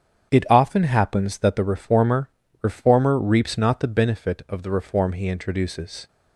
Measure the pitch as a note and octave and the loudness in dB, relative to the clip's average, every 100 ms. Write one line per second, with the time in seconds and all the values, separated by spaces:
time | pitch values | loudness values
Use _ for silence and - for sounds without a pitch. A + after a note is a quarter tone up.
0 | _ _ _ C3 - A#2+ C3 G3+ E3 B2 | _ _ _ 0 6 4 4 -2 0 0
1 | G2+ G2+ G2 - G2+ G#2 G2 F#2+ - A2+ | 0 -2 -4 0 -2 0 -4 -6 0 2
2 | A#2 B2+ C#3 _ _ _ G#2+ - B2 B2 | 2 0 -4 _ _ _ -6 0 2 4
3 | C3+ C#3 G#2 A2+ A2+ - A2 - C3 A2 | 2 0 2 0 0 -2 -2 -2 -2 0
4 | A2+ A2 - G#2+ - G2 F#2+ F#2+ - G2+ | 0 -2 -6 -6 -8 -10 -4 -6 -2 -2
5 | F#2 F2+ F#2+ F2+ - F#2 F2+ - E2+ - | -2 -2 -6 -6 -6 -4 -4 -6 -12 -16
6 | - _ _ | -20 _ _